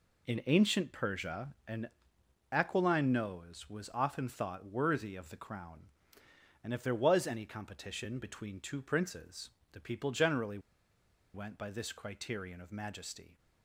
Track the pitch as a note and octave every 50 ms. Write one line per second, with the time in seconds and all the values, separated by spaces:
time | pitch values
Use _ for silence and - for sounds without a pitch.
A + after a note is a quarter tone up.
0 | _ _ _ _ _ - A#2 A2 - B2 D3 F#3+ G#3+ - - G#3 F3 C3 - -
1 | - G#2 G2 F2+ - E2+ D#2+ G2 B2+ C#3+ - _ _ - A2+ A2+ A2 - _ _
2 | _ _ _ _ _ _ _ _ _ _ - D3 E3+ - - F#3+ F3+ F3+ E3+ D#3
3 | C#3+ C3 B2 A#2+ A2 G2+ F#2 F2 E2+ F2 E2+ - - - G#2+ G#2 G2+ - - A#2+
4 | C3 C#3 - - C3+ B2 - - A2+ F#2 F2+ F#2+ G2+ G2 G2 A#2+ C#3+ E3 D#3 A#2+
5 | A2 G#2 F#2+ F#2 F2+ - - - - - A2 G2 F2 E2+ D#2+ D#2+ E2+ - _ _
6 | _ _ - - - - - - - - _ _ - A2+ A#2+ A#2+ - C3 B2 G#2+
7 | B2 D#3 F#3 F#3 - D#3+ B2 A2+ G#2+ - - A2 G2+ - - - - G2+ - -
8 | - G#2+ A#2+ B2+ - - - - A2+ G#2 F#2+ F#2 - - C#3+ C#3 C3 - D3 D#3+
9 | F3+ F3+ - E2 D#2+ E2+ - - - - _ _ _ _ - G2+ - - A#2+ G#2+
10 | - C#3+ A#2+ - D#3+ E3 D#3 B2+ A2+ G2+ G#2 G2+ - _ _ _ _ _ _ _
11 | _ _ _ _ _ _ - G2 G2+ G#2+ G2 - G#2+ G#2 G2 A2+ A2+ - - -
12 | - G#2 G2+ - - - A#2+ G2+ F#2 F2+ F2+ F2 F2+ - G#2+ G#2 G#2+ G#2 F#2+ F#2+
13 | E2 - - - F2 E2 E2+ _ _ _ _ _